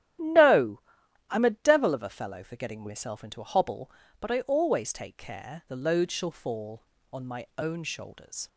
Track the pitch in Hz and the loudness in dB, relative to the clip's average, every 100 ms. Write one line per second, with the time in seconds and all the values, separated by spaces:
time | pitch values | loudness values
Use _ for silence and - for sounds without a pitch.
0 | _ - 311 330 294 190 113 101 _ _ | _ -8 4 8 10 8 4 -6 _ _
1 | _ _ _ 254 240 220 294 302 233 131 | _ _ _ 2 2 4 4 6 4 0
2 | 104 - 107 92 95 120 120 110 104 104 | -6 -10 -10 -10 -14 -10 -10 -10 -12 -10
3 | 120 107 110 117 107 190 180 104 131 - | -10 -10 -12 -14 0 0 0 -6 -12 -18
4 | _ _ 208 247 254 285 339 160 107 - | _ _ -4 -4 0 2 2 0 -2 -10
5 | 98 - - 98 117 160 _ 127 151 175 | -12 -14 -14 -12 -12 -16 _ -6 0 0
6 | 175 - 175 - 139 113 107 110 _ _ | 0 -2 -8 -8 -8 -8 -10 -14 _ _
7 | _ 131 127 123 - - 156 170 156 - | _ -12 -10 -10 -10 -6 -6 -6 -8 -10
8 | 101 - - - - | -12 -16 -16 -14 -14